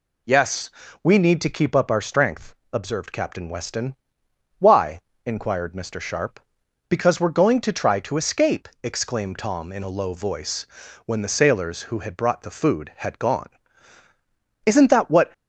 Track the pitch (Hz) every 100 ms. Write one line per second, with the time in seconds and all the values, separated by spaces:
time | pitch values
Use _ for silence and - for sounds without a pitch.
0 | _ _ - 135 131 - - - - -
1 | 156 202 170 170 151 - 151 139 - 107
2 | - 139 127 76 - _ _ 117 98 107
3 | - - 90 - 85 87 - 113 131 131
4 | _ _ _ _ _ _ 190 170 78 85
5 | _ _ - 107 113 92 87 92 87 87
6 | - 85 104 - _ _ _ _ _ 170
7 | 180 165 170 156 202 247 - - 117 101
8 | - 147 - - 311 143 - _ 120 -
9 | - 117 98 92 110 87 82 98 95 95
10 | 95 87 101 82 - - - - - -
11 | - 113 101 - 147 107 85 85 - 113
12 | 107 90 117 - 104 - 156 85 73 -
13 | 101 - 117 117 - _ _ _ _ _
14 | _ _ _ _ _ _ - 233 277 247
15 | - 165 147 _